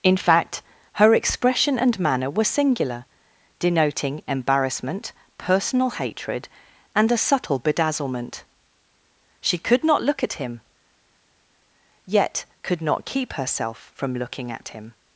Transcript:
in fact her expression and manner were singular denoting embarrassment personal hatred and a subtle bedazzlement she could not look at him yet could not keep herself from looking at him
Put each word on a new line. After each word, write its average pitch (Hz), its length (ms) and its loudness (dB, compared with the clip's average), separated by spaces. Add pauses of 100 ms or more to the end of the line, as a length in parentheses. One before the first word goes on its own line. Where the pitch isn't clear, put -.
in 190 140 4
fact - 460 2 (300)
her 220 200 6
expression - 640 0
and 240 220 2
manner 135 300 0
were 202 280 0
singular 156 480 0 (540)
denoting 156 680 0
embarrassment 135 880 -2 (240)
personal 240 540 0
hatred 123 580 -6 (460)
and 220 160 4
a 233 60 2
subtle 214 420 0
bedazzlement 147 840 -2 (960)
she - 180 -4
could 247 280 2
not 311 180 2
look 269 220 0
at 208 100 -4
him 120 280 -6 (1400)
yet 185 400 0 (180)
could 165 200 -2
not 156 240 -2
keep 262 280 -4
herself 120 600 -6
from 131 200 -4
looking 123 360 -6
at - 180 -10
him 113 260 -14 (220)